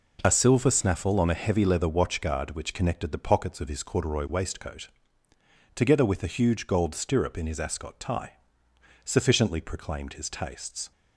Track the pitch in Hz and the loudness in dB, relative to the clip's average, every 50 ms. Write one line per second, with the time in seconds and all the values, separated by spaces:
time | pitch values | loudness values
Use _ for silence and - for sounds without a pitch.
0 | _ _ _ - - 95 - - - 123 131 127 - 139 - - - 98 87 - | _ _ _ 0 2 2 4 6 6 6 6 6 4 2 2 2 2 2 0 0
1 | - 98 101 98 87 85 82 - - 110 98 107 104 92 90 85 85 82 78 87 | 0 0 2 2 2 2 2 0 0 0 2 2 4 4 4 2 2 0 2 2
2 | 87 - - - - 78 71 67 69 71 71 78 73 - - - 92 87 85 - | 0 0 0 -6 -4 -4 -4 -4 -6 -6 -8 -8 -10 -8 -2 0 0 0 0 -2
3 | - 78 78 76 - - 104 - - 92 - - 80 73 71 69 - - - 92 | -6 -8 -8 -8 2 2 2 2 2 -8 -8 -8 -8 -8 -8 -10 -10 -4 -4 -4
4 | 80 80 76 76 71 71 76 90 92 - - - - - - - - - _ _ | -4 -2 -4 -4 -4 -4 -4 -4 -4 -4 -8 -12 -12 -14 -14 -14 -18 -18 _ _
5 | _ _ _ _ _ _ _ _ _ _ _ _ _ _ _ - 120 117 147 139 | _ _ _ _ _ _ _ _ _ _ _ _ _ _ _ 0 4 6 6 6
6 | 131 98 98 - - 90 - - 120 120 113 - - - 98 90 85 80 80 - | 6 2 2 0 -2 -6 0 2 4 4 4 0 0 0 2 2 2 0 -2 -8
7 | - - 139 123 - - - 92 80 80 80 80 78 80 - - - - - _ | -4 0 0 0 0 -2 -4 -6 -6 -4 -4 -4 -6 -6 -6 -10 -10 -14 -14 _
8 | - - 123 113 - - _ _ _ _ _ _ _ _ _ _ _ - - _ | -8 -6 -6 -6 -6 -10 _ _ _ _ _ _ _ _ _ _ _ -20 -20 _
9 | _ - - 135 - - 120 - 117 92 80 80 - - - - - - 78 71 | _ 0 0 2 4 4 4 4 2 0 0 -4 -6 -6 -10 -10 -6 -8 -6 -6
10 | 71 - - - 78 - - - - 65 62 - - - - - - - _ _ | -6 -10 -10 -12 -12 -12 -8 -8 -8 -8 -8 -14 -16 -14 -12 -12 -12 -12 _ _
11 | _ _ _ | _ _ _